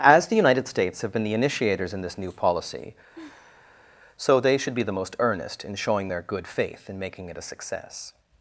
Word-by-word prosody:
As 155 Hz, +5 st, +10 dB
the 225 Hz, -, 0 dB
United 130 Hz, -12 st, +5 dB
States 105 Hz, -9 st, -2 dB
have 115 Hz, -, -3 dB
been 110 Hz, +2 st, -1 dB
the 105 Hz, 0 st, -1 dB
initiators 105 Hz, -8 st, +1 dB
in 95 Hz, -, -6 dB
this 90 Hz, -, -8 dB
new 95 Hz, -3 st, -7 dB
policy, -, -, -2 dB, 1.2 s
so 135 Hz, -2 st, +5 dB
they 135 Hz, +1 st, +4 dB
should 140 Hz, -2 st, -3 dB
be 120 Hz, -, +1 dB
the 105 Hz, -, -4 dB
most 95 Hz, 0 st, -5 dB
earnest 115 Hz, -7 st, -1 dB
in 100 Hz, -, -9 dB
showing 100 Hz, -1 st, -1 dB
their 90 Hz, -1 st, -4 dB
good -, -, -6 dB
faith -, -, -5 dB
in 95 Hz, 0 st, -10 dB
making 95 Hz, -1 st, -9 dB
it -, -, -13 dB
a -, -, -11 dB
success. -, -, -9 dB
105 Hz, 205 wpm, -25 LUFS, 95-130 Hz, 1.2 s, As